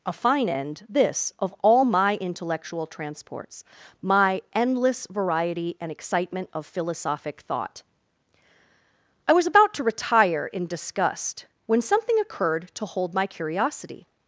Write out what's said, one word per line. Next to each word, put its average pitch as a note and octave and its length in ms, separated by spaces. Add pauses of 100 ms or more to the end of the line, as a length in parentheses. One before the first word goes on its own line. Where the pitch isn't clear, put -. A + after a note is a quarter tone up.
A F3 80
fine B3 360
end, C#3+ 400
this, G#3+ 480
of F#3+ 240
all A#3+ 240
my G3+ 360
intellectual E3 680
transports, - 760 (360)
my F#3+ 420 (120)
"endless B3 560
variety E3+ 720
and E3 100
excitement F3+ 640
of D#3 140
philosophic D#3+ 760
thought!" - 420 (1400)
I D4+ 60
was E4+ 120
about G#4 300
to C#4+ 80
retire G#3 720
in F3+ 140
disgust - 800 (200)
when A3+ 140
something A4 400
occurred E3+ 540
to G#3 120
hold F3+ 260
my F#3+ 140
curiosity. F3+ 800 (200)